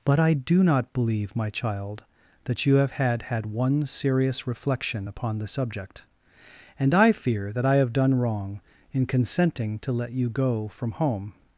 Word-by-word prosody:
"But 140 Hz, +2 st, +3 dB
I 160 Hz, 0 st, +5 dB
do 165 Hz, +6 st, +3 dB
not 130 Hz, -8 st, +2 dB
believe, 110 Hz, -6 st, -2 dB
my 110 Hz, -2 st, -2 dB
child, 105 Hz, -2 st, -6 dB, 0.4 s
that 125 Hz, +2 st, -2 dB
you 140 Hz, -1 st, +6 dB
have 140 Hz, -1 st, +3 dB
had 120 Hz, -5 st, 0 dB
had 115 Hz, -3 st, -4 dB
one 130 Hz, +7 st, 0 dB
serious 130 Hz, -1 st, 0 dB
reflection 120 Hz, -4 st, -3 dB
upon 110 Hz, +2 st, -5 dB
the 105 Hz, -, -6 dB
subject, 105 Hz, -5 st, -6 dB, 0.7 s
and 135 Hz, +4 st, +3 dB
I 220 Hz, +4 st, +8 dB
fear 110 Hz, -, -3 dB
that 125 Hz, +4 st, -3 dB
I 135 Hz, +1 st, +5 dB
have 135 Hz, -3 st, +3 dB
done 135 Hz, +1 st, +3 dB
wrong 105 Hz, -5 st, -2 dB, 0.3 s
in 130 Hz, -2 st, +1 dB
consenting 125 Hz, -, +1 dB
to 130 Hz, -, -4 dB
let 120 Hz, -1 st, -3 dB
you 125 Hz, -1 st, -1 dB
go 120 Hz, -4 st, -1 dB
from 115 Hz, 0 st, -6 dB
home. 105 Hz, -, -2 dB
125 Hz, 175 wpm, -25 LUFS, 110-135 Hz, 0.7 s, I